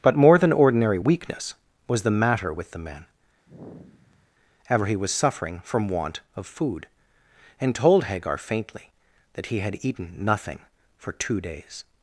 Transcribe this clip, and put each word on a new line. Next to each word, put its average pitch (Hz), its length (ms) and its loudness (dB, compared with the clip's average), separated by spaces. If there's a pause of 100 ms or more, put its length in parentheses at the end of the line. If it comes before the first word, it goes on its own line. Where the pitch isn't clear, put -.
But 135 140 6
more 147 220 8
than 175 140 4
ordinary 117 480 4
weakness - 560 -2 (340)
was 113 160 -2
the 113 60 2
matter 107 440 0
with - 200 -10
the 87 60 -14
man; 80 280 -14 (1600)
ever 107 160 2
he 107 100 0
was 95 160 -4
suffering 90 520 -2
from 110 240 -2
want 82 320 -6 (160)
of 98 100 -10
food, - 420 -6 (720)
and 131 140 0
told 175 300 6
Hagar 87 340 -6
faintly - 540 -8 (420)
that - 140 -10
he 113 120 -2
had 98 220 -6
eaten 92 360 -6
nothing 104 420 -2 (380)
for - 140 -10
two - 280 -4
days. 82 440 -14 (180)